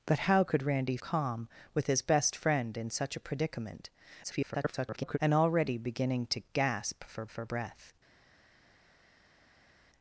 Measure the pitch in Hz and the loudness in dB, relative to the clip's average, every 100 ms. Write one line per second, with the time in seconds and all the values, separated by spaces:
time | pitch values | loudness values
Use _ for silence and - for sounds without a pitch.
0 | - 156 - 190 185 147 139 135 131 127 | 2 0 4 4 4 2 2 0 0 -2
1 | - 165 135 117 113 - - 151 139 131 | -2 -2 0 -4 -8 -14 -4 -2 2 0
2 | - 151 - - 160 143 117 110 113 - | 4 4 4 0 2 2 0 -4 -6 -4
3 | 139 120 - 135 156 - 110 - - _ | -4 -6 -6 -2 -2 -2 -8 -10 -16 _
4 | - - - - 139 143 - - 131 - | -20 -14 -8 -4 -2 -2 -2 -2 -6 -6
5 | 147 143 151 151 165 165 147 120 120 117 | -4 0 4 4 4 4 0 -2 -4 0
6 | 131 127 117 117 - 143 139 107 - - | 0 0 -2 -6 -2 0 0 0 -6 -10
7 | - - 110 - 113 120 110 - - _ | -12 -10 -8 -8 -6 -4 -6 -10 -20 _
8 | _ _ _ _ _ _ _ _ _ _ | _ _ _ _ _ _ _ _ _ _
9 | _ _ _ _ _ _ _ _ _ _ | _ _ _ _ _ _ _ _ _ _